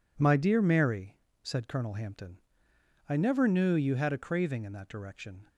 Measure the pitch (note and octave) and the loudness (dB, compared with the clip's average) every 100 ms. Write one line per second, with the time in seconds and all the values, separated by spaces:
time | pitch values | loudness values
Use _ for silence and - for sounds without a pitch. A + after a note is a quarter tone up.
0 | _ - D3 C#3+ F3 A3+ F#3+ E3 C#3 G#2 | _ 0 4 4 4 4 4 4 4 0
1 | G2 _ _ _ - C3 A#2 C3+ A#2 G2+ | -8 _ _ _ -6 -6 -4 -6 -4 -6
2 | G#2+ G2 F#2 F2+ _ _ _ _ _ _ | -8 -10 -16 -16 _ _ _ _ _ _
3 | - D3 G#3+ C4+ B3 F#3 F#3 E3 C3+ C3 | -4 0 0 2 4 4 4 2 0 0
4 | D3 C#3 - E3+ F3 B2 G#2 G2+ G2 G#2+ | -2 -4 -4 -4 -2 -4 -8 -12 -12 -12
5 | G2 - G#2+ F#2 G#2 | -12 -14 -16 -16 -20